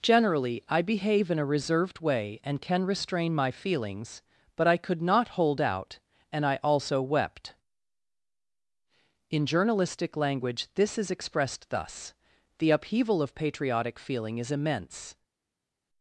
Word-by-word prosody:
Generally 165 - +4
I 160 +2 +3
behave 210 0 +2
in 175 - +1
a 150 - 0
reserved 165 +5 0
way 115 -9 -1
and 140 -1 -4
can 180 +1 0
restrain 175 -4 -1
my 135 -3 +2
feelings, 115 - -5 0.3
but 165 - +2
I 170 0 +7
could 175 0 -3
not 200 +7 +3
hold 150 -5 +2
out, 95 0 -2 0.3
and 150 -1 -2
I 140 -2 +2
also 145 -2 +2
wept. 145 +1 -2 1.8
In 150 -2 +1
journalistic 175 - +1
language 130 -5 -2
this 205 +3 +2
is 205 -4 -2
expressed 150 -7 -3
thus: - - -7 0.4
"The 160 -1 +4
upheaval 215 - +2
of 140 -5 -3
patriotic 130 -6 -2
feeling 115 -3 -5
is 120 - -6
immense." 145 - -4
150 Hz, 135 wpm, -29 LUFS, 135-180 Hz, 1.8 s, I